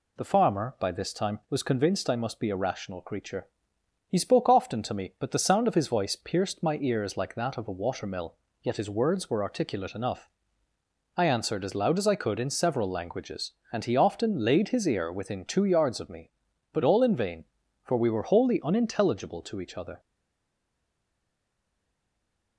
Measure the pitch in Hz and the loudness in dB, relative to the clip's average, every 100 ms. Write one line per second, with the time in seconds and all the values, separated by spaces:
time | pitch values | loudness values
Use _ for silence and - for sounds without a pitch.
0 | _ - 123 202 165 98 120 - 92 87 | _ -14 0 4 4 2 -6 -4 -4 -2
1 | 95 - 107 107 _ 139 - 131 156 196 | -8 -4 -4 -4 _ -6 0 2 2 2
2 | - 120 113 - 113 95 95 - - 90 | -2 -2 -4 -4 -4 -2 -2 -4 -10 -12
3 | - 101 - 98 - _ _ _ _ _ | -8 -10 -8 -10 -10 _ _ _ _ _
4 | _ 180 - 254 247 254 - 117 - 101 | _ -2 4 4 6 4 4 -6 -4 -6
5 | 92 _ 139 143 - 202 240 175 147 113 | -6 _ -4 -2 4 4 4 0 2 0
6 | 98 - - 165 196 - 165 151 139 113 | 0 -6 -2 0 0 -2 -2 0 0 0
7 | 101 - 92 - 123 131 107 92 110 131 | -2 -4 -6 -4 -6 -4 -8 -4 -4 -4
8 | 104 90 82 _ _ _ 127 113 104 101 | -6 -6 -8 _ _ _ -4 -4 -4 0
9 | 139 190 - 110 98 - - 101 95 110 | 0 0 -2 -2 -2 -4 -6 -4 -6 -4
10 | 120 95 - _ _ _ _ _ _ _ | -4 -4 -10 _ _ _ _ _ _ _
11 | _ - 170 120 - 104 95 98 104 175 | _ 0 2 2 0 -2 -2 0 2 4
12 | 208 202 117 104 135 - 170 143 98 90 | 2 2 0 0 -2 0 0 2 -2 -2
13 | 87 95 - 78 - _ _ 113 110 123 | -6 -8 -10 -10 -10 _ _ -6 0 4
14 | 196 - 226 175 110 151 214 254 185 101 | 4 2 -2 0 4 4 2 0 2 0
15 | 82 92 95 98 - 185 202 170 143 101 | -2 -4 -6 -8 -2 0 2 4 2 -2
16 | 92 82 - _ _ _ _ 160 131 208 | -10 -12 -16 _ _ _ _ 0 4 4
17 | 254 151 98 82 - _ _ _ - 123 | 4 2 -2 -4 -16 _ _ _ -4 2
18 | 117 110 - 208 254 208 139 208 226 - | 2 0 2 4 4 0 0 0 0 2
19 | 196 - 85 85 - 101 87 - 85 85 | 2 0 -6 -12 -10 -10 -8 -10 -12 -14
20 | _ _ _ _ _ _ _ _ _ _ | _ _ _ _ _ _ _ _ _ _
21 | _ _ _ _ _ _ _ _ _ _ | _ _ _ _ _ _ _ _ _ _
22 | _ _ _ _ _ | _ _ _ _ _